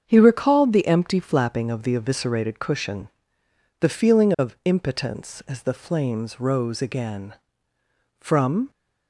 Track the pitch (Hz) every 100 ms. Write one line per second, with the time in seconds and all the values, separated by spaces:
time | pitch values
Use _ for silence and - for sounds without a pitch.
0 | _ 226 226 226 285 285 277 208 - 170
1 | 180 190 - 147 120 117 117 113 117 123
2 | 113 131 123 117 110 107 - 143 - 101
3 | - _ _ _ _ _ _ _ 160 -
4 | 226 220 208 175 123 _ 185 185 143 -
5 | 123 117 - - - 131 - 123 - 165
6 | 135 110 113 - 127 135 120 113 127 131
7 | 113 101 98 - _ _ _ _ _ _
8 | _ _ - 151 131 180 269 _ _ _